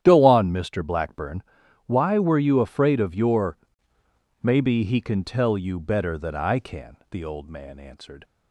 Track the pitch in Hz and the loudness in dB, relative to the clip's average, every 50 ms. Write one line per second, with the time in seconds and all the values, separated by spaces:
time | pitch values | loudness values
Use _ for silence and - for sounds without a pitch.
0 | _ 180 180 165 135 131 127 117 104 90 87 92 87 - - 95 82 78 87 82 | _ 8 8 8 8 8 6 6 4 2 -2 -2 -4 -6 -8 -8 -6 -4 -4 -4
1 | 78 - _ - 78 69 80 95 _ _ _ _ _ _ _ _ _ - 120 123 | -4 -6 _ -12 -10 -8 -10 -12 _ _ _ _ _ _ _ _ _ -2 0 0
2 | 151 185 208 208 196 170 160 147 147 143 139 131 113 - - - 139 147 147 123 | 2 2 0 0 2 2 2 2 2 2 2 2 2 0 0 0 2 2 2 0
3 | 104 90 85 101 113 117 117 110 101 90 - _ _ _ _ _ _ _ _ _ | -2 -4 -2 -2 0 2 2 0 0 -2 -6 _ _ _ _ _ _ _ _ _
4 | _ _ _ _ _ _ _ _ - 123 127 139 131 131 120 117 107 90 123 120 | _ _ _ _ _ _ _ _ -2 2 2 2 2 2 0 0 0 0 -2 -2
5 | - - 110 98 90 - - 127 123 117 107 98 90 95 92 90 78 78 110 104 | -2 -2 -4 -4 -4 -4 -4 -2 0 0 0 -2 -4 -6 -6 -6 -4 -4 -4 -2
6 | 90 87 82 78 78 82 73 73 76 92 120 131 _ - - 113 123 - - _ | -2 -4 -6 -6 -8 -8 -6 -4 -2 -2 -2 -4 _ -10 -16 -14 -16 -18 -20 _
7 | _ _ - 92 80 78 78 76 71 78 80 73 69 69 71 69 69 67 67 _ | _ _ -12 -10 -8 -8 -10 -10 -12 -14 -16 -16 -16 -18 -18 -20 -20 -20 -20 _
8 | - - 71 71 - _ _ _ _ _ | -20 -20 -20 -20 -20 _ _ _ _ _